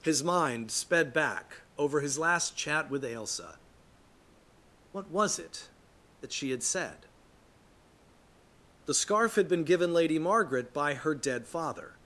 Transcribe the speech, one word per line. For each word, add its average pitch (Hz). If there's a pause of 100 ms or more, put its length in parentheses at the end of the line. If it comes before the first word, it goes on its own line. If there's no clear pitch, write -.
His 151
mind 143
sped 160
back 131 (160)
over 147
his 143
last 165
chat 151
with 139
Ailsa. 107 (1300)
What 196
was 185
it - (520)
that -
she 139
had 127
said? - (1800)
The 147
scarf 220
had 190
been 170
given 175
Lady 165
Margaret 156
by 143
her 156
dead 123
father. 147